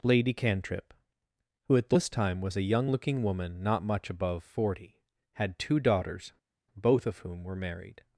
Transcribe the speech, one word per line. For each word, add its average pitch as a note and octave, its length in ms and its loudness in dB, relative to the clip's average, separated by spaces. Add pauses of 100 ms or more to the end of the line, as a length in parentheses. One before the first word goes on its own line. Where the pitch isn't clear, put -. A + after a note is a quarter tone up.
Lady B2 300 4
Cantrip, F#2+ 600 -2 (720)
who C3+ 100 6
at A#2+ 120 0
this F3 200 4
time F#2 320 0
was F#2+ 160 -4
a G2+ 40 0
young A2+ 300 2
looking C3+ 320 -2
woman, F2+ 400 -2
not G2+ 220 0
much G#2 260 -2
above F2+ 340 -4
forty, - 580 -6 (320)
had G2+ 240 -4
two D3+ 200 0
daughters, G2 540 0 (440)
both A#2 300 2
of G#2+ 120 -6
whom F2 260 -12
were F#2+ 120 -8
married. F2+ 460 -8 (160)